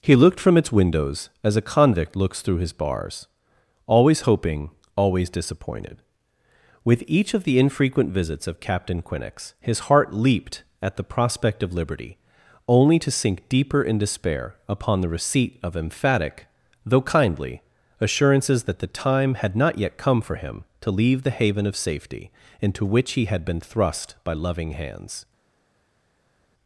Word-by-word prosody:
He 145 - +8
looked 175 +8 +7
from 185 -3 +6
its 165 - +3
windows 80 -9 +1
as 105 0 +2
a 110 - +3
convict 145 -7 +3
looks 95 -1 -2
through 95 -3 -1
his 85 -1 -4
bars, - - -6 0.6
always 145 +8 +6
hoping, 80 - 0 0.2
always 95 -3 +1
disappointed. - - -9 0.8
With 120 0 +3
each 195 +8 +1
of 210 - -1
the 135 -6 +3
infrequent 135 0 +2
visits 85 -5 -4
of - - -7
Captain 85 -2 -4
Quinnox, - - -10
his 115 +3 -3
heart 145 0 +6
leaped 110 +1 0 0.2
at - - -5
the - - -5
prospect 120 -2 -1
of 95 -4 -4
liberty, 85 -4 -7 0.5
only 130 +7 +7
to 155 -4 -1
sink 105 -7 -2
deeper 140 +2 +2
in 110 -3 -1
despair 105 0 -3
upon 100 -1 -1
the 90 - -2
receipt 120 +9 -1
of 85 0 -7
emphatic, 80 -1 -2 0.4
though 130 +1 +4
kindly, 85 - 0 0.4
assurances 135 +3 +3
that - - -5
the - - -5
time 135 -1 0
had 105 -5 -3
not 150 +8 +2
yet - - -4
come 130 -5 +2
for - - -7
him - - -12 0.2
to - - -3
leave 125 +6 +2
the 130 -5 -2
haven 105 -2 +1
of 100 -1 -3
safety - - -6 0.3
into 100 0 -2
which 120 +6 +1
he 125 -5 0
had 85 -6 -4
been 85 0 -4
thrust - - -3
by - - -4
loving 80 0 -5
hands. - - -11
110 Hz, 160 wpm, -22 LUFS, 90-135 Hz, 0.8 s, He